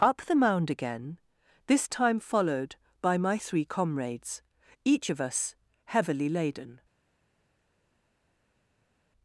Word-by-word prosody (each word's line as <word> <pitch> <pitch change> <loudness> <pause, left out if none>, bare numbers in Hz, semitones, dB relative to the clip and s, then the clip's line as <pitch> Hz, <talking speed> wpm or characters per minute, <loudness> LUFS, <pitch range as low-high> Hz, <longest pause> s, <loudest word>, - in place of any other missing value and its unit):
Up 265 - +5
the 345 - +1
mound 195 - +4
again 130 +4 -6 0.5
this 275 +1 +5
time 240 -2 +2
followed 160 - 0 0.3
by 180 0 +3
my 190 +3 +1
three 165 -7 -2
comrades 140 -9 -4 0.4
each 275 -7 +3
of 155 -4 -2
us 130 -2 -1 0.3
heavily 155 -10 +1
laden. 145 -7 -4
170 Hz, 105 wpm, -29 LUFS, 140-215 Hz, 0.5 s, Up